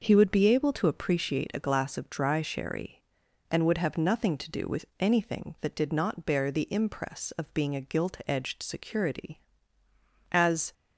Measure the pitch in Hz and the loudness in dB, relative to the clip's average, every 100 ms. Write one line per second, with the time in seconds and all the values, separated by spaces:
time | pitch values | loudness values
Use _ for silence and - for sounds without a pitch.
0 | - 208 208 202 202 254 285 - 165 - | 6 6 6 6 6 6 2 2 0 0
1 | - 175 - 135 - - 143 135 135 - | -2 -2 0 -4 -4 -4 0 0 0 -6
2 | 135 - 139 156 156 - - - - - | -8 -2 0 0 -2 -6 -6 -6 -10 -16
3 | _ _ _ _ _ 165 165 165 165 170 | _ _ _ _ _ 2 4 2 0 0
4 | 160 233 202 143 - - - - - _ | 0 2 0 -2 -6 -6 -4 -4 -6 _
5 | 196 233 - - - 156 147 - 147 156 | 2 2 0 -8 -8 -6 -6 -2 -2 0
6 | 180 - 160 143 135 147 - 208 220 - | -2 -4 -2 0 0 -2 -2 0 -2 -4
7 | - - - - 156 156 143 139 135 160 | -10 -10 -10 -8 -4 -2 -2 -2 -2 -2
8 | 180 - - 139 135 - - - - 214 | -2 -4 -4 -4 -4 -10 -10 -10 -6 -2
9 | 175 - - - _ _ _ _ _ _ | -2 -4 -12 -18 _ _ _ _ _ _
10 | _ _ _ 180 170 165 - _ _ | _ _ _ 2 4 2 -4 _ _